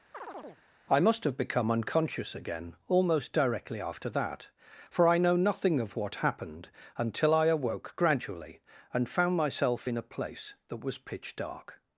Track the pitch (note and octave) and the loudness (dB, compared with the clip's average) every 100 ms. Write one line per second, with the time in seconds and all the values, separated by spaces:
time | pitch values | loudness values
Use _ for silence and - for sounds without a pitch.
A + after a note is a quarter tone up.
0 | _ B4 G#4+ - B3 D#3+ _ _ _ C#3+ | _ -16 -14 -14 -14 -18 _ _ _ 4
1 | F#3+ A3+ D3+ C3 B2+ B2+ A2 A2+ A2 D#3+ | 6 4 -2 -2 0 0 2 2 2 0
2 | D#3+ - - - - E2 E2+ - _ F3+ | 0 -4 -8 -8 -8 -8 -8 -14 _ 2
3 | F#3 D#3+ - - C3 A2 - A2+ F2 - | 4 0 0 0 2 0 -4 -6 -6 -6
4 | A#2+ B2+ G#2 C#2 - _ - - - - | -4 -2 -4 -6 -14 _ -20 -20 -6 4
5 | E3+ E3+ F3 F3+ F#3+ F#3 F#3+ D3 A2 A#2+ | 6 6 4 4 2 2 2 2 0 -4
6 | G#2 - D3+ - F2+ D#2+ - - - - | -6 -2 -2 -2 -10 -12 -16 -20 -14 -4
7 | A#2 - D3+ D3+ D#3+ D#3+ B2 G2 - - | -4 2 4 4 4 2 0 -4 -8 0
8 | E3+ C3+ - F2 D#2 - _ - _ B2 | 2 2 -2 -10 -12 -18 _ -20 _ -2
9 | A#2+ - F3 F3 D3+ - C3+ A#2+ - A#2 | 0 2 2 2 0 0 0 0 -2 -4
10 | - - A#2+ A#2 - - _ A#2 C3+ - | -6 -8 -8 -8 -16 -18 _ -8 -8 -8
11 | - G2 - - D#2 - - - _ | -10 -10 -10 -8 -8 -8 -16 -20 _